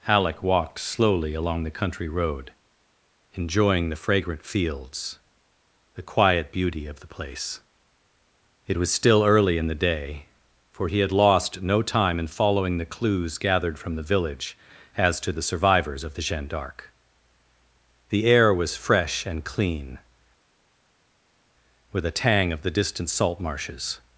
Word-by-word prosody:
Halleck 95 - +2
walked 95 -4 0
slowly 90 -9 0
along 85 0 -3
the 80 - -5
country 90 -1 -5
road, 80 -5 -4 0.8
enjoying 90 0 +1
the 80 - -5
fragrant 85 -1 -1
fields, 70 - -5 0.7
the - - -12
quiet 85 -4 +3
beauty 85 -5 -3
of 75 0 -14
the - - -19
place. - - -8 1.0
It - - -3
was 90 0 0
still 110 -3 +5
early 105 -5 +5
in 80 - -2
the 80 - -3
day, 75 -3 -2 0.5
for - - -4
he 105 - -1
had 100 -1 +2
lost 95 -2 +4
no 100 +4 +2
time 95 -6 +1
in 85 - -3
following 95 0 0
the 85 - -4
clues 90 -5 -2
gathered 90 -5 0
from 85 +2 -7
the 80 - -6
village 80 -5 -2 0.4
as - - +3
to - - -3
the - - -6
survivors 90 -8 +2
of 80 -2 -10
the 85 - -7
Jeanne 75 -2 -4
D'Arc. 70 -4 -10 1.2
The 105 +2 0
air 120 -2 +8
was 85 -4 -1
fresh - - +1
and 80 -1 -7
clean, 75 - -4 1.9
with - - -3
a 85 - -2
tang 100 -5 +3
of 80 -1 -7
the - - -1
distant 90 -4 -2
salt 85 +1 0
marshes. 80 -7 -6
85 Hz, 150 wpm, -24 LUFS, 80-100 Hz, 1.9 s, air